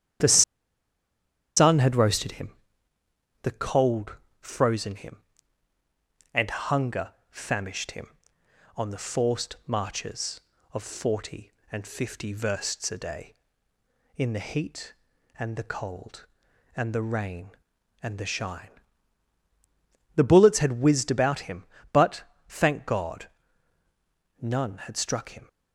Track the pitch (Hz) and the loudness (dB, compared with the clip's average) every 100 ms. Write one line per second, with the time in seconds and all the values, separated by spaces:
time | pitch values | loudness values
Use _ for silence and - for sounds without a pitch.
0 | _ _ 147 - - _ _ _ _ _ | _ _ 4 6 4 _ _ _ _ _
1 | _ _ _ _ _ - 156 160 131 123 | _ _ _ _ _ 6 6 8 4 4
2 | 107 - - - 101 _ _ _ _ _ | 4 2 -4 -10 -12 _ _ _ _ _
3 | _ _ _ _ - - - 135 131 113 | _ _ _ _ -8 -6 0 4 4 0
4 | 104 - _ _ - - 123 113 107 98 | -6 -16 _ _ -18 0 2 2 -6 -10
5 | - - _ _ _ _ _ _ _ _ | -14 -18 _ _ _ _ _ _ _ _
6 | _ _ _ - 110 - - 139 127 107 | _ _ _ -2 0 -4 0 0 0 -4
7 | - _ _ - - 110 95 - - - | -8 _ _ -18 -4 -4 -4 -8 -10 -10
8 | - _ _ _ _ _ _ - 104 101 | -16 _ _ _ _ _ _ -8 -6 -6
9 | - - 120 117 - - - 110 95 - | -6 0 0 0 -6 -12 -4 -4 -4 -8
10 | - - - - _ _ _ 107 - - | -10 -10 -10 -10 _ _ _ -10 -10 -4
11 | 120 107 - - - _ _ 107 101 - | -2 -2 -6 -14 -18 _ _ -12 -10 -8
12 | 120 - 107 101 110 98 - - - 98 | -8 -6 -8 -4 -4 -2 -6 -6 -8 -8
13 | 85 78 - _ _ _ _ _ _ _ | -10 -10 -14 _ _ _ _ _ _ _
14 | _ - 127 107 - 147 165 - - _ | _ -4 -4 -4 -4 -6 -6 -12 -18 _
15 | _ _ _ - 113 113 - - 98 90 | _ _ _ -8 -6 -6 -8 -8 -8 -10
16 | - - - _ _ _ _ - 117 113 | -14 -20 -20 _ _ _ _ -6 -2 -2
17 | 113 113 101 87 95 _ _ _ _ _ | 0 -2 -4 -8 -14 _ _ _ _ _
18 | 117 101 98 - 98 85 - - _ _ | -10 -6 -6 -6 -6 -8 -16 -20 _ _
19 | _ _ _ _ _ _ _ _ _ _ | _ _ _ _ _ _ _ _ _ _
20 | _ - 131 175 208 208 147 120 143 143 | _ 0 8 10 10 6 0 4 4 4
21 | - 120 131 139 - 92 - - - 143 | 0 2 2 0 -8 -12 -14 -20 2 4
22 | 160 - - _ - - 156 143 - 110 | 4 2 -18 _ -20 0 0 0 -2 -2
23 | 82 - - _ _ _ _ _ _ _ | -2 -10 -18 _ _ _ _ _ _ _
24 | _ _ _ _ 117 127 123 95 - 113 | _ _ _ _ -4 -2 -4 -8 -10 -8
25 | - 117 - - - _ _ | -4 -6 -6 -20 -20 _ _